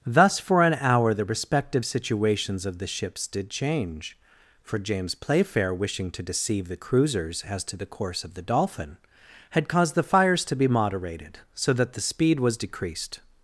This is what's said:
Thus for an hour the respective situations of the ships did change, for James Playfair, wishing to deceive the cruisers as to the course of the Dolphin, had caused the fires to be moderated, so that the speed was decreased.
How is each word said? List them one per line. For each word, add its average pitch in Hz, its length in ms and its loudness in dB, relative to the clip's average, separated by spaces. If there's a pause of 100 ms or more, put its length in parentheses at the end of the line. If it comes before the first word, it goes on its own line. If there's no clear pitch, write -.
Thus 160 340 6
for 180 240 4
an 160 160 4
hour 120 340 4
the 101 120 0
respective 120 600 -2
situations 104 800 0
of 90 120 -6
the 92 100 -8
ships - 400 -8
did 98 220 -6
change, 113 680 -4 (460)
for 107 160 -4
James 95 360 -4
Playfair, 127 580 0
wishing 95 380 -4
to 92 120 -10
deceive 95 440 -4
the 90 100 -8
cruisers 113 720 0
as 98 180 -4
to - 100 -10
the 95 100 -8
course - 380 -8
of 82 120 -14
the 85 60 -10
Dolphin, 113 560 -2 (540)
had 160 160 2
caused 170 280 2
the 165 80 2
fires 190 420 4
to 139 100 -2
be 131 120 4
moderated, 95 720 -2 (140)
so - 200 0
that 123 200 0
the - 80 -6
speed 160 380 2
was 120 160 2
decreased. - 640 -8 (240)